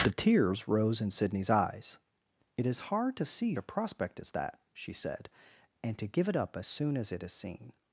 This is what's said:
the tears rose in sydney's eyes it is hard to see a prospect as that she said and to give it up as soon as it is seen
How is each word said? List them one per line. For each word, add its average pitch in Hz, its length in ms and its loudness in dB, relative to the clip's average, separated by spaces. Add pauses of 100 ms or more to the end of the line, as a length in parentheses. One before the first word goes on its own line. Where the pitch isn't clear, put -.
the 107 80 4
tears 113 560 4
rose 110 320 4
in 104 120 2
sydney's 98 380 0
eyes 107 480 2 (600)
it 120 80 0
is 127 260 -2
hard 247 260 0
to 160 80 -2
see 226 300 -2
a 107 60 -2
prospect - 580 -4
as - 120 -10
that - 280 -4 (140)
she - 180 -12
said - 380 -4 (540)
and 117 140 -4
to 107 100 -6
give 180 200 0
it 196 80 -2
up 113 200 -2
as 95 100 -6
soon 147 320 -2
as 113 160 -2
it 90 100 -6
is 92 100 -6
seen 107 420 -8 (200)